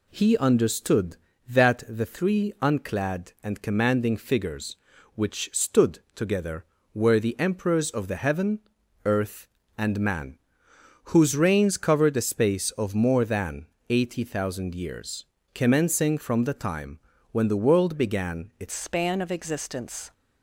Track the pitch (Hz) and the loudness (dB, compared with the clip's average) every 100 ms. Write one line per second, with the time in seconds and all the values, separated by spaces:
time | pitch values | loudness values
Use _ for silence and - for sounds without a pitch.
0 | _ - 208 226 131 120 113 - - 127 | _ 0 2 4 4 4 2 -2 2 2
1 | 87 - _ _ - 123 127 123 - 110 | 2 -10 _ _ 0 6 6 4 -6 -6
2 | 110 - 185 208 202 - 135 147 - 101 | -6 -2 0 2 -2 0 0 0 -2 -2
3 | 95 92 87 _ 104 101 - 104 120 127 | -2 -4 -8 _ -8 -6 -2 2 4 2
4 | 117 107 - 123 92 71 - - _ - | 2 -2 0 0 0 -8 -12 -16 _ -20
5 | _ - 104 - - - - 226 127 - | _ -4 -4 -2 -6 -4 -2 -2 -2 -6
6 | _ - 104 98 82 80 _ _ _ 107 | _ -10 -6 -4 -6 -12 _ _ _ -2
7 | 113 113 113 120 175 185 180 165 151 117 | 2 2 0 -2 -4 -2 -2 -2 -2 -6
8 | 95 95 135 156 202 214 _ _ _ _ | -6 -4 -2 -2 -2 -4 _ _ _ _
9 | 104 104 104 - - _ _ - 107 101 | 0 0 0 -8 -20 _ _ -4 -2 0
10 | 104 87 67 69 _ _ _ - - _ | 0 -2 -6 -14 _ _ _ -20 -20 _
11 | - 165 151 135 175 202 208 - - 151 | 2 4 4 4 4 4 2 0 0 4
12 | 151 135 - - 110 95 - - 107 104 | 4 2 -4 0 2 2 -4 -4 -2 2
13 | 120 131 113 107 87 71 78 _ _ 120 | 4 4 2 0 -2 -8 -14 _ _ 0
14 | 120 - 113 101 95 92 92 85 85 60 | 0 -4 -6 -2 -4 -4 -6 -6 -8 -8
15 | 50 - - _ _ - 123 139 165 - | -12 -14 -16 _ _ 0 2 4 2 0
16 | 151 151 - 117 120 139 104 78 71 76 | 0 -2 -2 0 0 -2 -6 -6 -10 -16
17 | _ _ _ 113 110 104 117 175 180 151 | _ _ _ -2 0 2 4 4 2 -2
18 | 113 98 90 85 82 _ - - - 175 | -2 -2 -2 -6 -10 _ -12 -10 -6 -2
19 | 175 190 180 175 160 147 - 131 110 - | -2 -2 -4 -6 -6 -8 -6 -10 -10 -14
20 | - _ _ _ | -16 _ _ _